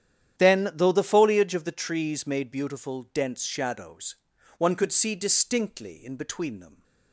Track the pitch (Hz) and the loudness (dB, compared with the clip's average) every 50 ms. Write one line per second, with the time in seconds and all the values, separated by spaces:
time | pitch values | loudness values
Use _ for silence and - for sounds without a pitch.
0 | _ _ _ _ _ _ _ _ 185 185 190 190 196 202 165 151 175 185 175 202 | _ _ _ _ _ _ _ _ 6 6 6 6 2 -4 0 2 2 4 4 4
1 | 190 - - 208 220 214 214 208 202 180 180 175 156 175 156 - - - 165 165 | 2 4 6 6 6 6 6 2 2 2 -2 -6 -6 -6 -8 -8 -8 -4 -4 -4
2 | 156 156 151 139 - 143 139 139 135 117 135 135 143 139 143 127 - 139 131 131 | -2 -4 -4 -6 -6 -4 -4 -4 -4 -6 -6 -6 -6 -6 -8 -10 -8 -8 -10 -10
3 | 120 _ _ - 139 131 120 - - - - - 135 123 117 107 92 80 82 82 | -12 _ _ -2 -2 -2 -4 -8 -8 -8 -4 -4 -4 -4 -4 -8 -12 -16 -16 -14
4 | - - - _ _ _ _ _ _ _ - _ 165 175 180 - 196 156 - - | -14 -14 -14 _ _ _ _ _ _ _ -4 _ 0 0 2 0 -2 0 0 -2
5 | - 220 214 175 202 196 - - - - 247 240 220 202 _ - 113 95 82 80 | 0 -2 -2 -4 -2 0 0 0 0 0 0 0 0 -2 _ -14 -14 -14 -14 -14
6 | - 123 135 127 147 - - - 175 147 110 95 87 80 - _ _ _ _ _ | -14 -14 -10 -10 -10 -10 -6 -6 -6 -6 -8 -10 -16 -20 -20 _ _ _ _ _
7 | _ _ | _ _